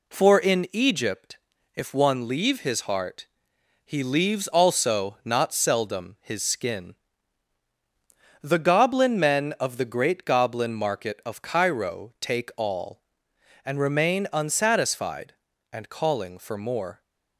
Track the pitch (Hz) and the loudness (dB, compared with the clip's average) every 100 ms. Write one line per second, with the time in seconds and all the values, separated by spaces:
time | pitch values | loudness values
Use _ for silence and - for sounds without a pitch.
0 | _ - 196 202 190 185 180 214 269 165 | _ 4 8 8 6 0 -2 0 0 2
1 | 113 95 _ - _ _ _ - 135 135 | -2 -4 _ -20 _ _ _ -10 -6 2
2 | 143 131 117 135 233 277 143 113 - 98 | 2 2 -4 -2 -2 -2 -4 -4 -2 -4
3 | 92 - - _ _ _ _ _ _ 147 | -4 -10 -20 _ _ _ _ _ _ -6
4 | 127 147 190 214 196 170 180 - 120 104 | 0 2 2 -2 0 4 4 4 0 0
5 | 98 - 113 120 156 - - 120 104 98 | -2 -8 -2 0 0 0 2 2 0 -6
6 | 90 - - 107 - - 123 104 90 - | -8 -18 -10 -6 -4 -4 -4 -6 -10 -20
7 | _ _ _ _ _ _ _ _ _ _ | _ _ _ _ _ _ _ _ _ _
8 | _ _ _ _ 143 170 160 185 254 262 | _ _ _ _ 0 2 4 4 4 4
9 | 262 220 151 143 147 151 131 123 123 120 | 2 4 4 2 -2 -4 -6 -2 -4 0
10 | 139 180 - 123 123 120 117 113 104 101 | 0 0 0 2 2 0 -4 -2 -4 -4
11 | 113 104 120 107 - 165 180 131 92 92 | -8 -8 -10 -12 -4 0 0 0 -4 -6
12 | 104 _ - 120 117 - 107 92 87 - | -16 _ -4 -4 -6 -6 -4 -4 -8 -14
13 | _ _ _ _ _ _ - 143 139 143 | _ _ _ _ _ _ -8 -2 0 2
14 | 165 190 202 156 151 - 214 226 131 - | 0 0 -2 -4 -2 0 2 2 0 -4
15 | 90 73 - _ _ _ _ 113 107 - | -6 -8 -14 _ _ _ _ -14 -14 -4
16 | 160 135 90 90 - 104 110 120 90 - | -2 -2 -6 -12 -10 -8 -6 -6 -6 -12
17 | _ _ _ | _ _ _